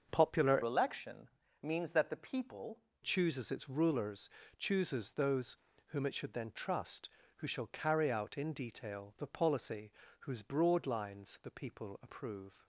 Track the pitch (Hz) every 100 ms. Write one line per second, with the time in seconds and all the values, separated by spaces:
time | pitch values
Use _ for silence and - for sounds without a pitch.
0 | _ - 156 160 135 135 117 135 277 -
1 | - 104 120 _ _ _ 147 160 165 -
2 | - 151 - 262 240 101 117 226 _ _
3 | - 185 175 131 117 135 - 131 165 135
4 | 104 101 - - - - - 196 180 127
5 | 101 - 139 135 123 - _ _ _ 147
6 | 135 - 135 120 113 - - 165 92 -
7 | - _ - _ 143 - 113 - 156 156
8 | 151 110 104 - 156 147 117 - 113 101
9 | 101 - 143 - 165 139 - 110 107 -
10 | - - - 120 101 143 170 175 139 117
11 | 104 98 98 - 120 - 117 - 104 98
12 | - - 123 101 95 -